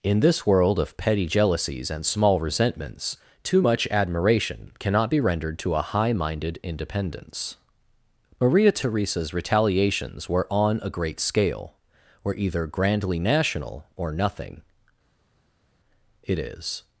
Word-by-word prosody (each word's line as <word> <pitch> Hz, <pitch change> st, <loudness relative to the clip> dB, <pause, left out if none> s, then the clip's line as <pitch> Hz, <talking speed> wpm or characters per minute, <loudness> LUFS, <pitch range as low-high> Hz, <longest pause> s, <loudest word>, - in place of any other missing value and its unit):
In 100 Hz, +2 st, +2 dB
this 165 Hz, -4 st, +4 dB
world 95 Hz, 0 st, +5 dB
of -, -, -3 dB
petty 105 Hz, -5 st, +1 dB
jealousies 85 Hz, -9 st, +1 dB
and 80 Hz, 0 st, -6 dB
small 100 Hz, +3 st, +4 dB
resentments, 80 Hz, -1 st, -2 dB, 0.3 s
too 190 Hz, 0 st, +4 dB
much 115 Hz, -11 st, +3 dB
admiration 100 Hz, +2 st, +1 dB
cannot 110 Hz, +3 st, +1 dB
be 155 Hz, -, +3 dB
rendered 80 Hz, -, -1 dB
to -, -, -2 dB
a -, -, +1 dB
high 110 Hz, +3 st, 0 dB
minded 80 Hz, -3 st, -3 dB
independence. 85 Hz, +2 st, -6 dB, 0.8 s
Maria 190 Hz, +12 st, +6 dB
Theresa's 100 Hz, -, -2 dB
retaliations 100 Hz, +1 st, +1 dB
were 90 Hz, +2 st, +1 dB
on 105 Hz, +2 st, +2 dB
a 100 Hz, -, -5 dB
great 80 Hz, -3 st, -5 dB
scale, -, -, 0 dB, 0.5 s
were 100 Hz, -1 st, -3 dB
either 90 Hz, -5 st, -2 dB
grandly 95 Hz, +2 st, 0 dB
national 150 Hz, -, 0 dB
or 80 Hz, -3 st, -4 dB
nothing. 100 Hz, +3 st, -4 dB, 1.6 s
It -, -, -2 dB
is -, -, -7 dB
100 Hz, 125 wpm, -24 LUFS, 85-105 Hz, 1.6 s, Maria